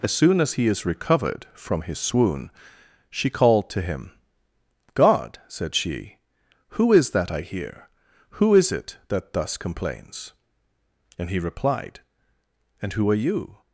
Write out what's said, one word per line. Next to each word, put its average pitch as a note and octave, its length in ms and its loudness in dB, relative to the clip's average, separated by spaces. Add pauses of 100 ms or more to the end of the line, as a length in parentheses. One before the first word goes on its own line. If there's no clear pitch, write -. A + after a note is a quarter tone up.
As A#2 80 -2
soon F3+ 300 4
as C#3+ 120 -2
he A#2+ 140 0
is G#2 180 0
recovered F2+ 680 -2
from E2 300 -4
his D#2 160 -8
swoon, D#2+ 500 0 (600)
she - 200 -4
called A2+ 400 2
to G2 120 -4
him: D#2 360 -8 (760)
"God," C#3+ 540 2
said - 280 -8
she, C2 420 -6 (520)
"who A#3 220 2
is F3 200 6
that F2 200 0
I D#2 120 -6
hear? - 480 -10 (420)
Who G#3+ 220 2
is F#3 180 6
it - 260 -8 (120)
that - 240 -4
thus D#2 240 -4
complains?" D#2+ 760 -8 (840)
And F2 120 -6
he F#2 100 -2
replied: E2+ 600 -4 (840)
"And F#2+ 120 -6
who G#2 160 0
are G#2+ 60 4
you?" C3 420 -4 (160)